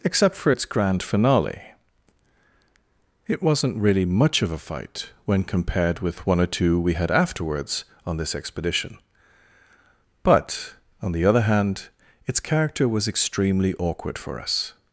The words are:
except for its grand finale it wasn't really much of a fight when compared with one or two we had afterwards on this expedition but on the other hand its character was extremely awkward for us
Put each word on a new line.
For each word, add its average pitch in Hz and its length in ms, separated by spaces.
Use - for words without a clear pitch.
except - 320
for - 160
its 127 160
grand 95 380
finale 110 680
it - 140
wasn't 147 340
really 98 300
much 110 340
of 92 100
a 80 60
fight - 540
when 95 180
compared 87 560
with 87 260
one 87 140
or 90 60
two 87 340
we 85 140
had 82 160
afterwards 82 760
on 85 100
this 78 180
expedition - 640
but - 520
on 85 100
the 82 140
other 113 160
hand 104 480
its - 140
character 156 480
was 107 180
extremely 95 680
awkward 85 420
for - 240
us - 320